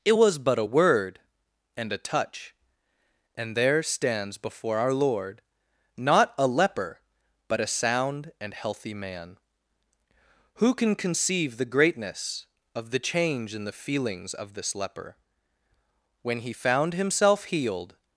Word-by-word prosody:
It 220 - +6
was 220 -7 +6
but 130 -3 +1
a 110 - +1
word, 105 - +3 0.6
and - - -6
a - - -2
touch, - - -4 0.8
and 115 -1 -7
there 135 +6 +4
stands 105 -9 -2
before 110 +1 -5
our 130 +4 +2
Lord, 130 -9 -1 0.5
not - - +5
a 135 - +4
leper, 180 +10 0 0.5
but - - 0
a - - 0
sound 135 +6 0
and 105 -1 -9
healthy 105 0 -7
man. 95 -2 -11 1.2
Who 240 +4 +4
can 230 -3 +2
conceive 175 - 0
the 130 - -1
greatness 130 -2 +1 0.3
of 115 0 -8
the 130 - +1
change 145 -11 -1
in 105 - -8
the 105 - -7
feelings 115 -11 -4
of 100 -2 -11
this - - -4
leper, - - -9 1.1
when 120 0 -3
he 120 0 -8
found 135 +9 +1
himself 200 +2 +3
healed 115 - -4
125 Hz, 140 wpm, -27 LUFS, 110-165 Hz, 1.2 s, It